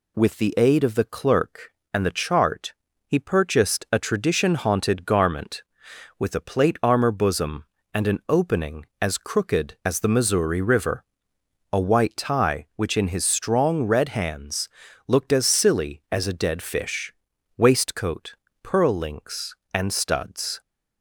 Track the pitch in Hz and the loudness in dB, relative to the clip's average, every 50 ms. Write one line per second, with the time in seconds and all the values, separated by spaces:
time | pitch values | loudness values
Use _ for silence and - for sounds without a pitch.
0 | _ _ _ 107 113 107 - - 110 104 - - 117 131 143 156 139 123 107 117 | _ _ _ 2 2 2 2 0 -2 0 2 4 4 4 4 4 2 0 0 0
1 | 110 _ - - - 139 120 87 - - _ - - - _ _ _ _ - 101 | -2 _ -6 -2 2 2 4 4 2 -2 _ -20 -20 -20 _ _ _ _ -4 0
2 | 95 87 - - - - 180 170 113 80 - - - - _ _ _ _ _ _ | 0 0 -2 -4 -4 0 2 2 2 2 0 -6 -12 -16 _ _ _ _ _ _
3 | _ _ - 139 _ - - 190 190 - - 131 104 - - - - _ - 107 | _ _ -2 -2 _ 0 0 0 0 2 2 2 2 2 0 -6 -4 _ -2 -2
4 | - - 113 104 107 156 175 - - 185 175 135 - 110 101 98 - - 98 90 | 0 -2 -4 -2 0 0 0 2 0 0 0 0 0 0 0 2 2 -2 -2 -2
5 | 87 - 110 101 95 90 80 73 - - - - _ _ _ _ _ - - - | 0 0 2 4 4 2 0 -4 -8 -10 -14 -16 _ _ _ _ _ -20 -20 -20
6 | - - _ _ 104 98 - 82 _ - - 131 139 165 - - - 120 123 123 | -20 -20 _ _ -6 -4 -4 -6 _ -4 2 2 2 2 2 0 2 2 4 4
7 | 120 117 107 95 104 98 90 - 82 76 78 71 - _ _ _ _ _ - 107 | 4 2 2 2 0 2 2 0 -4 -4 -6 -10 -14 _ _ _ _ _ -4 -2
8 | 104 104 101 - _ - 143 175 185 - 110 90 78 73 78 78 73 _ _ _ | 0 0 -2 -2 _ 0 2 2 2 2 -2 -2 -2 -6 -8 -14 -16 _ _ _
9 | - 101 - - _ - - 214 196 - 107 82 73 - - _ _ 92 90 - | -4 -4 -4 -6 _ -2 -2 -2 0 2 0 0 0 -2 -12 _ _ -4 -2 0
10 | - 107 110 123 120 101 101 90 82 80 82 92 95 107 127 113 - 82 76 - | 0 2 2 2 2 2 0 0 0 0 -2 -2 2 2 2 2 0 -2 -6 -6
11 | _ _ _ _ _ _ _ _ _ _ _ _ _ _ - 98 92 90 110 117 | _ _ _ _ _ _ _ _ _ _ _ _ _ _ -2 0 2 4 4 4
12 | 117 - _ - - - 139 139 107 80 73 73 - _ _ - 107 101 - 110 | 4 0 _ -8 -6 -4 0 0 0 0 -2 -4 -8 _ _ -6 -4 -2 0 -2
13 | 101 90 90 90 - - - - - - 113 123 139 156 165 160 123 101 110 123 | 0 0 -2 -2 -2 -2 -2 -2 -2 0 0 2 2 0 0 -2 0 0 2 0
14 | 131 131 - 117 90 80 76 69 71 71 - - - - _ - - - - _ | 0 0 -2 -4 -4 -4 -6 -10 -12 -10 -8 -8 -8 -8 _ -20 -20 -20 -20 _
15 | _ - 120 139 - _ 143 131 123 - - - - 214 160 95 78 71 73 - | _ 0 0 0 2 _ 0 2 2 2 0 4 4 2 2 2 -2 -6 -8 -14
16 | _ _ - 98 90 98 92 87 - 87 80 82 - - - - - - - - | _ _ -4 -4 -2 -4 -4 -2 -2 -2 -2 -4 -8 -4 -4 -4 -4 -4 -8 -8
17 | - - _ _ _ _ _ _ _ _ _ - 110 127 131 - - - - - | -10 -12 _ _ _ _ _ _ _ _ _ 4 4 6 6 4 -2 -6 -6 -6
18 | - 87 76 - _ - - _ _ _ _ _ - - - 190 180 139 104 87 | -4 -4 -4 -6 _ -20 -20 _ _ _ _ _ -8 -2 0 2 2 2 2 0
19 | 80 76 76 - _ - - - - - - _ _ _ - 95 92 98 - - | -4 -6 -8 -12 _ -12 -12 -12 -12 -12 -16 _ _ _ -4 -2 -2 -2 -4 -4
20 | - - 82 65 - - - - - - - - _ _ _ _ _ _ _ _ | -2 -2 -2 -2 -2 -10 -12 -10 -8 -8 -8 -10 _ _ _ _ _ _ _ _